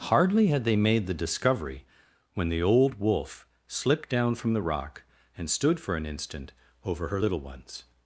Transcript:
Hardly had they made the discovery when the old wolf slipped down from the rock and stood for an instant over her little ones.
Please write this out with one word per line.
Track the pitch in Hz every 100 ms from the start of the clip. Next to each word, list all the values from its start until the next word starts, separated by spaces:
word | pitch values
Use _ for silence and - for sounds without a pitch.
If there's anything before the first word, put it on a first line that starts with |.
Hardly | - 117 185 208 208
had | 143
they | 117
made | 104 107 113
the | 95
discovery | 82 82 - 127 123 73 67 - _ _ _ _
when | - 85
the | 82
old | 87 120 135
wolf | 110 104 90 69 - - _ _
slipped | - 123 156 -
down | 123 120
from | 117 117
the | 113
rock | 85 73 71 - _ _ _ -
and | 82
stood | - 147 165
for | -
an | 82 78
instant | 73 - 78 67 _ _ _
over | 101 82 85
her | 98
little | 104 85
ones. | 67 65 - - - _